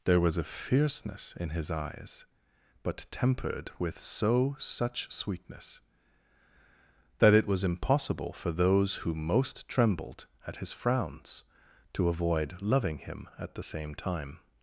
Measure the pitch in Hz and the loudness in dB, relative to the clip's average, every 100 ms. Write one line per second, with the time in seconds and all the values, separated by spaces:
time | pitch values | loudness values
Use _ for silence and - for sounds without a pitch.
0 | - 90 85 82 80 - - 135 151 - | 6 6 6 2 -4 -10 0 2 2 0
1 | - - - - 82 82 76 80 76 - | -6 -10 -12 -6 -4 -4 -2 -4 -4 -8
2 | - - - _ _ _ _ _ 90 - | -12 -12 -16 _ _ _ _ _ -6 -6
3 | - - 127 127 - 69 - - 85 - | -10 0 0 0 -2 -6 -8 -4 -4 -4
4 | - - 107 123 135 139 - - 123 - | -4 0 2 2 2 -2 -2 0 -2 -4
5 | - - - 90 - - - - _ _ | -6 -4 -4 -6 -8 -14 -12 -14 _ _
6 | _ _ _ _ _ _ _ _ _ _ | _ _ _ _ _ _ _ _ _ _
7 | _ _ 110 107 104 95 92 87 - 143 | _ _ 8 8 6 2 2 0 2 2
8 | - 80 71 - 87 80 90 98 98 - | 2 -2 -4 -4 -4 2 4 6 2 0
9 | 85 80 78 104 135 - - - 113 90 | -4 -2 2 2 0 -6 -4 2 4 2
10 | - - - _ - - 90 - 120 127 | -6 -12 -20 _ -12 -8 -8 -4 -2 0
11 | 80 71 - - - _ _ _ _ - | -2 -8 -4 -4 -6 _ _ _ _ 0
12 | 87 82 85 82 76 90 101 131 101 76 | 0 2 0 0 0 -4 0 0 0 -4
13 | - 76 73 - 87 - - 80 76 73 | -8 -10 -12 -10 -10 -6 -6 -6 -6 -6
14 | 95 85 69 80 _ _ | -4 -4 -6 -12 _ _